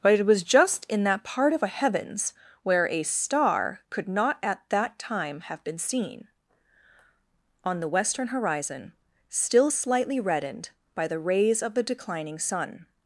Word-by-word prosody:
But 200 +1 +7
it 205 -1 +4
was 210 -3 +5
just 270 - +6
in 215 -2 0
that 195 +1 +2
part 275 +5 +2
of 320 - -1
a - - +3
heavens 220 -1 -1 0.3
where 180 -3 +3
a 160 -1 -2
star 280 - +1
could - - -6
not 210 +10 +1
at 195 -1 -2
that 220 +3 -1
time 160 -10 -5
have 160 -2 -11
been 160 +2 -8
seen, 235 +3 -3 1.4
on 180 -2 -2
the 160 - -3
western 210 - 0
horizon, 205 - -3 0.4
still 260 +5 +4
slightly 255 -2 +1
reddened 155 - -3 0.2
by 160 - -2
the 160 0 -5
rays 200 +7 +2
of 230 -1 -5
the 245 - +2
declining 170 - -6
sun. 170 -1 -4
205 Hz, 160 wpm, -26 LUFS, 170-245 Hz, 1.4 s, But